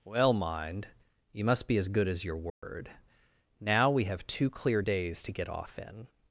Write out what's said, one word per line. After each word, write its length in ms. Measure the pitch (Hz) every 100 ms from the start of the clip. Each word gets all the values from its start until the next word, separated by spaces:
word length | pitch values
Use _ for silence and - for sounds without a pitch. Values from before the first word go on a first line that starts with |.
"'Well, 300 | 95 113 131
mind, 540 | 110 85 80 78 92 - - _ _ _
you 140 | 101
must 220 | 107 123 -
be 100 | 110
as 100 | 95
good 200 | 104 95
as 160 | 87
your 140 | 92 80
word. 520 | 82 _ - - 127 - _ _ _ _ _ _
Now 320 | 104 107 131
we 140 | 139
have 200 | 98 92
two 240 | - - 135
clear 320 | - 139 107
days 440 | 101 95 87 82
to 80 | -
get 180 | 104 90
off 300 | - - -
in. 280 | - 104 120 _ _